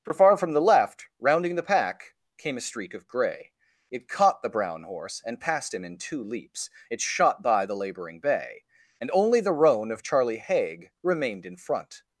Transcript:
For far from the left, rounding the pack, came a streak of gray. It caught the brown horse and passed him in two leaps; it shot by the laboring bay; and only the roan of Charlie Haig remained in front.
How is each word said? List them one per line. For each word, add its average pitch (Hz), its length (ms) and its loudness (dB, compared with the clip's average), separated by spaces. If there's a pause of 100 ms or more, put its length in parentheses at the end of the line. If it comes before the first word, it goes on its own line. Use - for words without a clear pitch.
For 160 100 -8
far 196 220 8
from 170 180 -4
the 147 80 4
left, 165 460 4 (120)
rounding 170 360 2
the 170 80 -2
pack, 120 520 -2 (220)
came 135 200 -8
a 113 40 -8
streak 98 340 -10
of - 120 -16
gray. - 440 -2 (400)
It 123 180 -12
caught - 320 2
the 120 80 -4
brown 90 340 -4
horse 90 420 -12
and 117 140 -8
passed 160 340 -6
him 92 120 -8
in 87 120 -12
two 135 260 -10
leaps; - 460 -12 (200)
it 117 120 -6
shot - 420 0
by 107 220 2
the 101 100 -6
laboring 90 440 -8
bay; 82 440 -4 (360)
and 131 140 -8
only 226 280 4
the 196 100 -2
roan 135 400 4
of 110 100 -8
Charlie 120 360 0
Haig 92 520 -4 (140)
remained 131 420 -2
in 90 100 -14
front. - 460 -8 (180)